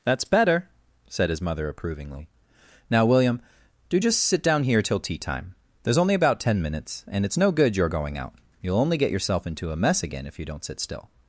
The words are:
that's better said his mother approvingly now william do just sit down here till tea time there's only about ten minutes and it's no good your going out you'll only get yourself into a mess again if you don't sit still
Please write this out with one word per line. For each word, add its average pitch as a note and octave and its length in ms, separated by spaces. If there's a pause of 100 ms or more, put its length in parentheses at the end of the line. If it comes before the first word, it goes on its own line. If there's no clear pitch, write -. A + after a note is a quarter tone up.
that's C3 200
better F3+ 440 (380)
said F2+ 220
his D#2+ 120
mother D#2 280
approvingly C#2+ 580 (640)
now A2+ 160
william B2 360 (480)
do F3+ 100
just A3 260
sit F3 200
down D3+ 220
here A#2 180
till G2+ 180
tea - 180
time D#2 360 (280)
there's A#2+ 160
only F#3+ 160
about D#3 260
ten G#2 200
minutes D#2 460
and G2+ 180
it's - 120
no F#3+ 140
good C#3 260
your F2 120
going D2 320
out B1+ 160 (260)
you'll F2+ 180
only D#3+ 180
get C#3 140
yourself F#2+ 360
into E2 240
a D#2 60
mess C3+ 260
again C2+ 240
if - 120
you D#2+ 60
don't D2 200
sit - 160
still - 300 (180)